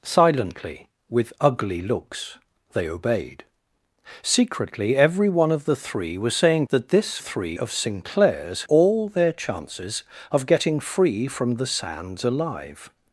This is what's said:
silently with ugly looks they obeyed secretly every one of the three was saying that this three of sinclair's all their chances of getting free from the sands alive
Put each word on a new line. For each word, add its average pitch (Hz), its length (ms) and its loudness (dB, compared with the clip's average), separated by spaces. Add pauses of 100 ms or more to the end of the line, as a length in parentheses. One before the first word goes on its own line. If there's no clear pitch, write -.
silently 127 840 0 (200)
with 117 300 0
ugly 107 420 0
looks - 560 -6 (360)
they 87 160 -2
obeyed 85 540 -4 (800)
secretly - 720 0
every 175 340 6
one 165 220 4
of 151 140 -2
the 147 100 2
three 90 420 -6
was 110 180 -2
saying 160 360 4
that 127 200 0
this - 280 2
three 85 420 -6
of 117 140 -6
sinclair's 95 960 0
all 202 420 4
their 170 240 2
chances 90 680 -8 (280)
of 131 160 0
getting 156 320 2
free 135 480 0
from 123 280 -2
the 127 120 -4
sands 87 560 -8
alive 120 680 -4 (220)